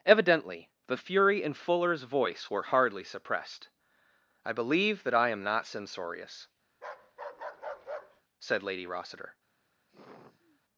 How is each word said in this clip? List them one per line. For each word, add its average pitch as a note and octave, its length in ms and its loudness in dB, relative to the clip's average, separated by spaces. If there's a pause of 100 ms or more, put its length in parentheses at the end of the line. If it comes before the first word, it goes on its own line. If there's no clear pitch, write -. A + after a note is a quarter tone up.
Evidently." E3+ 640 6 (160)
The B2+ 100 -2
fury G3 460 2
in D3+ 100 -2
Fuller's F3 500 0
voice B2 460 0
were G2+ 140 -2
hardly A#2 420 2
suppressed." - 640 -8 (760)
I A2+ 60 -4
believe D#3+ 520 -2
that B2 100 0
I A#2+ 160 4
am G#2 140 -4
not G#2+ 240 -2
censorious," F2+ 800 -10 (1900)
said G#2 240 -4
Lady F#2+ 220 -8
Rossiter. - 500 -12 (1400)